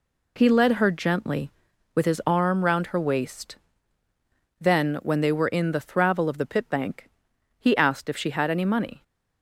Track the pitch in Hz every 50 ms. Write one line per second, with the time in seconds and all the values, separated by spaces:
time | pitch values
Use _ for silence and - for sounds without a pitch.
0 | _ _ _ _ _ _ _ - 240 240 233 233 233 247 226 202 220 202 175 160
1 | - 170 175 185 - - 147 147 139 - _ _ _ _ _ _ _ _ _ 165
2 | 160 170 160 - - 160 175 175 180 180 185 190 180 175 170 170 175 - - 175
3 | 160 147 139 131 127 - - - - - - _ _ _ _ _ _ _ _ _
4 | _ _ _ _ _ _ _ _ _ _ _ _ 165 180 180 160 151 147 147 -
5 | - - 156 151 151 151 151 156 160 - - 175 170 165 156 147 - - - 180
6 | 180 185 185 175 165 151 143 143 139 - - 214 226 _ 147 139 131 104 - -
7 | _ _ _ _ _ _ _ _ _ _ _ _ _ - - - 156 139 135 -
8 | - - 143 - - 160 139 147 147 156 165 175 185 196 214 233 - - - -
9 | _ _ _ _ _ _ _ _